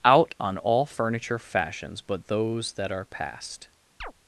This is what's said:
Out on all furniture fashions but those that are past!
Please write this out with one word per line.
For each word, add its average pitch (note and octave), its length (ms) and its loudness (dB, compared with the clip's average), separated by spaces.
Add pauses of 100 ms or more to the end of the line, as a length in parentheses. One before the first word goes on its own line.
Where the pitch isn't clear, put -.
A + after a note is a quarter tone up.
Out C#3 360 8
on F#2+ 180 -2
all A#2+ 300 0
furniture A#2 520 -2
fashions D#2+ 640 -4
but G2 260 -6
those A2+ 460 -2
that G2 180 -6
are F#2+ 120 -6
past! - 640 -12 (600)